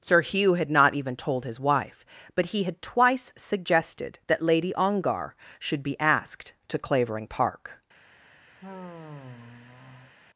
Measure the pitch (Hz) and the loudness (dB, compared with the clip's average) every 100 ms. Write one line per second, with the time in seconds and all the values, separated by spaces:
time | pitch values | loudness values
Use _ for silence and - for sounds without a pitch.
0 | - 175 - 196 196 175 147 151 139 143 | 4 2 4 2 2 2 2 6 6 4
1 | 135 127 - 127 123 117 139 139 - - | -6 -6 -4 -4 -4 -2 2 2 0 -14
2 | _ - - - 180 214 175 165 - - | _ -20 -6 -2 0 -2 -2 -4 -6 2
3 | 247 262 - - - 202 175 165 - - | 2 2 -4 -8 -6 -4 2 2 2 -6
4 | - - - 165 165 165 180 - 190 202 | -10 -12 -2 0 4 2 2 0 0 2
5 | 139 95 71 _ - - - 151 139 - | 0 -2 -6 _ -20 -8 -4 -4 -4 0
6 | 156 131 - - - _ - 151 - 135 | 2 2 0 -12 -14 _ -8 -6 0 0
7 | 120 107 107 - 120 - - - _ _ | 0 -4 -8 -2 -2 -2 -20 -20 _ _
8 | _ _ _ _ - _ 190 190 180 170 | _ _ _ _ -20 _ -16 -14 -14 -14
9 | 156 143 131 120 120 120 120 123 127 127 | -16 -16 -16 -18 -20 -20 -20 -20 -20 -20
10 | 127 123 _ | -20 _ _